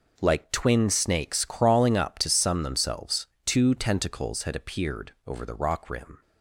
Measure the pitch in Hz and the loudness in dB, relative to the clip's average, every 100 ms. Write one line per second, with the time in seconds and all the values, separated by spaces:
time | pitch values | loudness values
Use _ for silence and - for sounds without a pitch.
0 | _ _ 90 80 _ - 127 117 110 - | _ _ 2 2 _ -2 2 4 2 0
1 | - 87 - - - - 117 117 123 107 | 0 0 -2 -6 -6 2 4 6 4 2
2 | - - - - - 87 71 65 - - | 0 -4 0 2 2 0 -2 -2 -4 -6
3 | - - - _ - 127 127 123 117 98 | -6 -8 -8 _ -2 2 4 2 0 0
4 | 92 - 58 - - - - - 82 62 | -2 -6 -6 -4 -6 -8 -8 -4 -4 -6
5 | - _ - 62 58 58 73 82 - 62 | -12 _ -12 -10 -10 -4 -2 -2 -6 -12
6 | - - _ _ | -12 -20 _ _